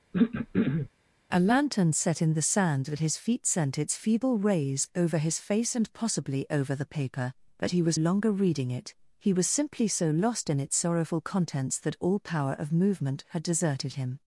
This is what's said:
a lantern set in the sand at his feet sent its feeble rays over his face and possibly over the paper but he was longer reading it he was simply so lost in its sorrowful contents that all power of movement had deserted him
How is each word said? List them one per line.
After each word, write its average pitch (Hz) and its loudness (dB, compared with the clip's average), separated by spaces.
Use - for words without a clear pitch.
a 180 4
lantern 208 4
set - 0
in 160 4
the 156 0
sand 151 0
at 151 -6
his 156 0
feet - -4
sent 143 0
its - -2
feeble 233 0
rays 156 0
over 170 2
his 156 0
face 226 -2
and 220 -2
possibly 139 -4
over 139 0
the 143 -4
paper 131 -4
but - -2
he 175 2
was 160 2
longer 190 2
reading 165 0
it 123 -8
he 202 2
was 180 2
simply 285 0
so 165 0
lost 208 0
in 139 0
its - -4
sorrowful 170 0
contents 147 -2
that - -4
all 190 0
power 143 -2
of - -6
movement 165 0
had 170 -6
deserted 147 -2
him 131 -6